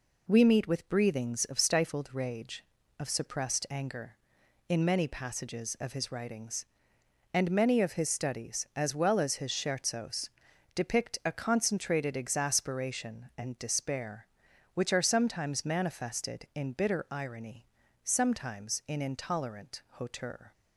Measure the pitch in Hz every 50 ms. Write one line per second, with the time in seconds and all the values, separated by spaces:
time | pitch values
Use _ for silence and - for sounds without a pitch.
0 | _ _ _ _ _ - 190 226 240 233 226 214 - - 170 - - _ 175 196
1 | 208 202 156 135 123 120 120 117 - - 135 - - - - 160 160 - - 147
2 | 139 127 127 135 131 127 120 113 113 - - - _ _ _ _ _ _ _ -
3 | 147 - - - 147 _ - 147 131 127 - - - - 139 139 139 131 - 123
4 | 113 120 - _ _ _ _ _ _ _ _ _ _ _ 175 165 165 175 185 190
5 | 165 131 - - 131 123 - - 135 113 - 117 117 110 - _ 131 123 - 135
6 | 127 - 135 120 120 120 117 110 110 113 - - - _ _ _ _ _ _ _
7 | _ _ _ _ _ _ - 180 185 175 180 202 220 240 247 240 202 170 - -
8 | 160 - - - - 143 123 117 117 113 117 - - _ _ - 151 143 127 147
9 | 165 190 220 208 151 135 - - 143 127 - - - 151 135 131 - - - 117
10 | 110 - - - - - _ _ _ _ _ _ _ _ _ - 175 - - 233
11 | 233 - - - _ 165 - - - 220 233 233 - - 208 190 - - 170 156
12 | 143 147 131 135 123 - - 147 143 143 131 - - - 131 131 131 131 127 -
13 | - 113 110 113 123 - _ - 117 127 120 _ - 113 - - _ - 143 131
14 | 120 107 104 107 - _ _ _ _ _ _ _ _ _ _ 175 185 - 196 180
15 | 170 - - 226 240 226 - 175 151 143 143 - - 151 160 175 185 165 - -
16 | 131 117 - - - 120 117 117 - _ _ 147 139 135 123 - 196 214 196 156
17 | - _ 139 143 139 131 117 113 113 113 - 117 _ _ _ _ _ _ _ _
18 | _ - - - 254 247 233 - - 127 107 101 101 110 - - _ - 151 147
19 | 139 135 135 - - - 180 165 139 120 107 104 98 - - - _ _ - -
20 | 123 120 - - 127 120 - - - - _ _ _ _ _